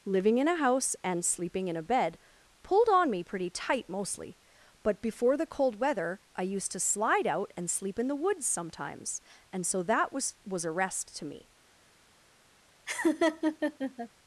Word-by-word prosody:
Living 205 +4 +4
in 280 - +3
a 345 - +4
house 260 -4 +3
and 180 -2 -1
sleeping 180 +2 0
in 165 -1 -3
a 165 - -6
bed 250 +10 +1 0.5
pulled 435 +5 +5
on 365 - +6
me 185 -5 -2
pretty 180 +1 -5
tight 265 - -2
mostly, 195 0 -6 0.4
but 210 -2 0
before 240 +4 +2
the 325 +1 -1
cold 260 -8 0
weather 215 - -1 0.2
I 185 - -2
used 195 0 -3
to 190 - -6
slide 315 - +3
out 200 - -1
and 175 -1 -5
sleep 195 +5 -1
in 240 - +1
the 285 - -1
woods 345 -2 0
sometimes, 170 -2 -3 0.3
and 185 -2 -5
so 185 0 +1
that 225 +7 +2
was 275 -2 -1
was 185 -3 -3
a 165 - -3
rest 190 +2 -2
to - - -9
me. - - -13
205 Hz, 170 wpm, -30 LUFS, 185-270 Hz, 0.5 s, on